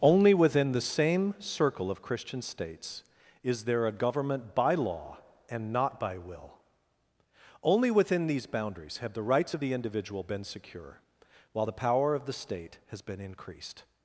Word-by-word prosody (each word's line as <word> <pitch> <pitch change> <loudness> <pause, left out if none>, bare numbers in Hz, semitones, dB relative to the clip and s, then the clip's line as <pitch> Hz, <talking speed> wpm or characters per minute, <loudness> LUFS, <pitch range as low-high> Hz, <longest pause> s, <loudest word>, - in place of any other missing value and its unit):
Only 190 +8 +9
within 145 -6 +5
the 125 -1 +1
same 170 - +2
circle 140 - -1
of - - -7
Christian 125 +1 -6
states 80 -8 -9 0.4
is 120 -4 -2
there 120 -1 +2
a 110 - +1
government 125 0 -2
by - - +4
law, - - -3 0.3
and 110 -2 -7
not 125 +4 0
by 95 -3 -4
will. 90 -1 -16 1.0
Only 220 +10 +4
within 190 -5 +4
these 145 -6 -2
boundaries 95 -9 -6
have 120 -3 -8
the 110 - -5
rights 130 +11 +2
of 170 -4 -5
the 135 -2 -2
individual 105 -5 -4
been 100 +2 -7
secure, - - -13 0.5
while 110 0 0
the 110 - -3
power 130 +6 +2
of 140 -1 -3
the 135 - -5
state 85 -6 -9
has 110 -2 -12
been 100 -2 -10
increased. 95 -1 -13
120 Hz, 165 wpm, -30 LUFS, 105-145 Hz, 1.0 s, Only